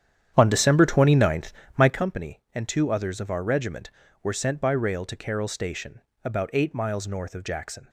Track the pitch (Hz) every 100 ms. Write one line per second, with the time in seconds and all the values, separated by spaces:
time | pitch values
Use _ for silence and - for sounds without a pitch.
0 | _ _ _ - 110 104 - 147 160 -
1 | 139 147 98 82 - - - - 131 -
2 | 185 98 80 - _ 117 117 151 147 107
3 | 98 98 101 90 92 143 117 65 - _
4 | _ _ 101 - 131 147 131 139 110 90
5 | 95 - - 107 104 - 92 87 - -
6 | _ _ - 110 95 139 156 127 110 104
7 | 98 95 87 92 90 82 - - -